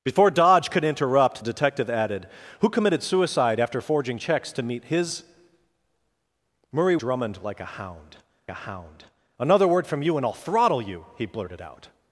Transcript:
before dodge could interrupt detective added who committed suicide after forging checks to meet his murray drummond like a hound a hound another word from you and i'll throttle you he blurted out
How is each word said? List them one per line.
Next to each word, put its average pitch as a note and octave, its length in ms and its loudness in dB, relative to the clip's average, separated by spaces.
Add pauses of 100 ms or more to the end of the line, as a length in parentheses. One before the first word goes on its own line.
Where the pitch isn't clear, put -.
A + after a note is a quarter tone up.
before F#3+ 280 4
dodge E3+ 400 6
could F3+ 120 0
interrupt C3+ 600 2
detective A#2+ 480 -2
added G#2 380 -2 (320)
who G#3+ 80 2
committed G#3 340 0
suicide C#3 560 0
after A#2 220 -2
forging B2+ 400 -2
checks - 340 -4
to C3 100 -6
meet A#2+ 240 -8
his E3+ 380 -2 (1500)
murray F3 260 2
drummond A#2 440 -4
like G2+ 200 -8
a - 160 -14
hound E2+ 400 -16 (320)
a - 160 -14
hound E2+ 400 -16 (320)
another F#3 300 4
word F3 180 2
from C#3+ 160 -4
you D#3+ 140 0
and C3 100 -2
i'll G#2 60 -2
throttle F3 500 0
you F2+ 240 -10 (100)
he A2+ 100 -4
blurted F2+ 340 -10
out D#2 280 -18 (240)